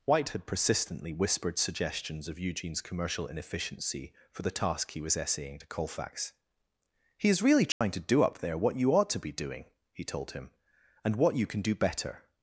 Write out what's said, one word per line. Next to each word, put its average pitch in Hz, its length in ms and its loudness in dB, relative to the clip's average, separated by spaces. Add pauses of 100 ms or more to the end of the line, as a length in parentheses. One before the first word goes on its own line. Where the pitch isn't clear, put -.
White 147 240 4
had - 180 -6
persistently - 640 0
whispered 87 460 0
suggestions 78 680 -4
of 82 120 -8
Eugene's 87 420 -4
commercial 87 460 -4
inefficiency 71 840 -8 (180)
for - 100 -10
the 90 100 0
task 82 400 -2
he 78 100 -8
was 78 160 0
essaying 71 420 -4
to - 100 -16
Colfax. - 680 -6 (840)
"He 208 120 4
is 190 140 4
really 269 220 8
trying 107 260 0
to - 80 -6
do 120 240 6
up - 160 2
there 85 180 -2
what 120 220 2
you 127 160 4
ought 202 140 4
to - 100 -4
be 73 140 -6
doing," 65 320 -6 (280)
he 69 120 -8
told 69 260 -6
him, 67 200 -10 (520)
"and 110 140 0
what 156 180 4
you 110 120 2
can 107 140 -4
do 107 140 0
better. - 480 -2 (200)